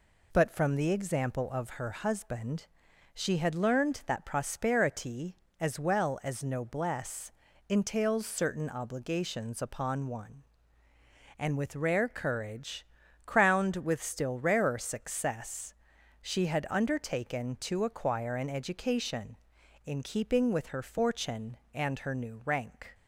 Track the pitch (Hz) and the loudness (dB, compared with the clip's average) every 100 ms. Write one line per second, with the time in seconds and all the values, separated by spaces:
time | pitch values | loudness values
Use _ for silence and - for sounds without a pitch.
0 | _ _ _ 180 156 - 147 143 156 202 | _ _ _ 4 4 4 2 4 4 2
1 | 185 151 127 135 123 131 120 - 120 - | 2 0 2 0 -2 -2 -4 -6 -6 -2
2 | 208 214 - 120 113 156 - _ _ _ | -2 -2 -4 -6 -4 -4 -6 _ _ _
3 | - - - 175 170 165 208 247 294 277 | -20 -6 0 2 2 2 4 4 2 0
4 | - 131 - 143 - - 226 240 165 - | -2 -4 -2 -2 -2 -2 2 4 4 2
5 | 147 117 170 - _ _ 160 143 156 202 | -8 -6 -8 -10 _ _ -2 0 2 2
6 | 165 135 139 123 135 131 117 143 170 131 | 2 0 -4 -4 -2 -2 -4 -2 -2 -2
7 | - - - _ _ - - 202 196 220 | -6 -12 -14 _ _ -20 0 2 2 2
8 | 214 220 214 - 160 - 151 123 120 127 | 2 2 -2 0 0 0 -4 -4 -6 -6
9 | 120 170 180 - 113 117 127 - 131 135 | -2 -2 -2 -4 -6 -4 -6 -2 -2 -2
10 | 135 117 107 131 - _ _ _ _ _ | -4 -6 -10 -18 -20 _ _ _ _ _
11 | - - - - 151 143 143 143 160 180 | -20 -20 -20 -4 0 0 -2 0 2 4
12 | 240 - 151 120 104 110 139 - - - | 2 0 0 0 -2 -8 -10 -12 -14 -20
13 | - - - 226 190 190 196 180 151 156 | -20 -20 2 6 8 6 4 0 0 0
14 | - - 135 127 151 214 175 120 - 120 | 0 -2 -2 0 2 4 4 0 -4 -8
15 | - - 147 113 - - - _ _ _ | -6 -2 -2 -2 -10 -12 -12 _ _ _
16 | - _ - - 175 156 - 190 233 302 | -20 _ -4 0 2 0 0 0 2 0
17 | - 127 120 123 120 127 - 180 220 - | -2 -4 -2 -4 -4 -4 -2 0 0 0
18 | 139 117 117 123 139 139 131 180 254 247 | -2 0 0 -2 -2 -4 -6 -4 0 0
19 | - 120 107 117 _ _ - - - 143 | 0 -6 -6 -16 _ _ -20 -16 -6 -6
20 | 139 214 220 247 247 170 - 135 - - | -2 -4 2 4 4 2 0 -8 -6 0
21 | 233 233 - 113 110 120 _ - 143 139 | 0 0 -4 -4 -8 -12 _ -4 -2 -2
22 | 143 131 117 113 131 147 113 - - - | -2 -4 -4 -6 0 0 -2 -14 -20 -18